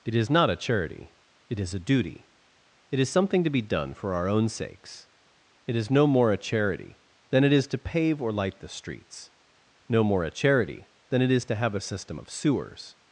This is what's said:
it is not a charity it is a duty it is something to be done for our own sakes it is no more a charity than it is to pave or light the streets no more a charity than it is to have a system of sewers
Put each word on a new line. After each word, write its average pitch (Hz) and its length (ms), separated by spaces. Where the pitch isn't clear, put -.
it 113 120
is 113 160
not 160 180
a 90 60
charity 82 580
it 107 120
is 92 160
a 98 40
duty 98 520
it 135 100
is 135 80
something 185 380
to 160 60
be 135 100
done 80 320
for 95 220
our 87 140
own 110 200
sakes - 600
it 117 100
is 110 140
no 143 160
more 127 260
a 98 60
charity 104 580
than 131 160
it 139 80
is 139 160
to 131 100
pave 160 440
or 113 100
light 98 280
the - 80
streets - 600
no 113 120
more 101 220
a 80 60
charity 123 560
than 127 100
it 127 100
is 127 140
to 117 100
have 107 200
a 101 80
system 87 360
of - 140
sewers - 680